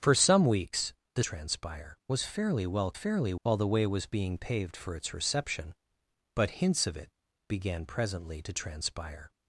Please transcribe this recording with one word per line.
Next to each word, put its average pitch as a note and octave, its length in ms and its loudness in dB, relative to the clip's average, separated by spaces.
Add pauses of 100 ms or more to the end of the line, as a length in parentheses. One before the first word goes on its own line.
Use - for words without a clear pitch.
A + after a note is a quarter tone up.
For C#3 140 6
some F#3 320 6
weeks G2+ 460 0 (200)
the - 100 0
transpire D2+ 760 -6 (100)
was C3 160 -2
fairly F3 440 -2
well F#2+ 240 0
fairly F3 520 0
while A2+ 140 4
the G#2 100 4
way A2 180 4
was G2 220 0
being F#2 320 -2
paved G2 380 -4
for F2 180 -8
its - 180 -8
reception, F2 640 -4 (600)
but - 260 2
hints F#3 260 2
of D#2 120 -4
it C#2+ 100 -12 (400)
began F#2 380 -4
presently F2 560 -4
to - 100 -8
transpire. D2+ 800 -8 (180)